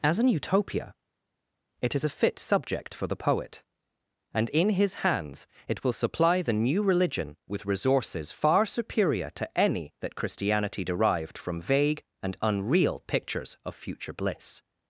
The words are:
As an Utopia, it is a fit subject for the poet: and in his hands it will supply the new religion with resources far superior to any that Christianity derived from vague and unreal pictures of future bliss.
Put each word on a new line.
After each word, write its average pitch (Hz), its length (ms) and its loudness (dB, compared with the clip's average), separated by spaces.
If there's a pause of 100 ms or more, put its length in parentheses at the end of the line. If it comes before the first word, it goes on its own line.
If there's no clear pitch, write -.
As 160 140 2
an 240 100 4
Utopia, 190 680 0 (840)
it 127 140 0
is 143 100 0
a 151 40 0
fit - 300 0
subject - 540 -2
for - 140 -6
the 92 100 -2
poet: - 480 -2 (640)
and 110 200 0
in 170 180 2 (120)
his 202 160 2
hands 82 500 -2 (200)
it - 160 -4
will 127 160 0
supply 165 440 2
the 123 100 0
new 127 300 2
religion 175 500 0 (160)
with 101 160 -4
resources 98 680 0
far 185 360 2
superior 143 640 0
to - 240 -6
any 110 460 0
that - 200 -6
Christianity 104 640 0
derived 90 540 0
from 85 240 -4
vague 147 400 2 (180)
and 95 220 -2
unreal 107 640 2
pictures - 580 -4
of 90 100 -6
future - 380 -10
bliss. - 480 -6 (280)